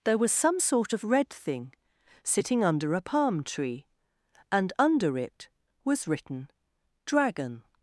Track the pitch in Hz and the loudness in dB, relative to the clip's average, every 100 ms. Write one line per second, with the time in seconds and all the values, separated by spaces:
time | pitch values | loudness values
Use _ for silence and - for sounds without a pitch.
0 | - 220 233 - 320 370 - 247 220 220 | 0 2 2 2 2 2 0 0 0 -4
1 | 214 262 277 - - 131 131 _ _ _ | 0 0 0 -6 -8 -6 -10 _ _ _
2 | _ - - - - 247 190 151 151 180 | _ -12 -2 -2 2 2 4 2 0 -2
3 | - 294 277 170 139 - 135 120 _ _ | 0 0 2 0 -4 -6 -6 -6 _ _
4 | _ _ _ _ _ 196 190 - 294 311 | _ _ _ _ _ 0 0 2 4 4
5 | 170 131 123 _ - _ _ _ 269 285 | 2 -2 -6 _ -20 _ _ _ -2 -2
6 | - 151 - 131 135 _ _ _ _ _ | -2 -4 -4 -12 -12 _ _ _ _ _
7 | - 294 269 175 131 117 _ _ | 0 2 2 -2 -8 -10 _ _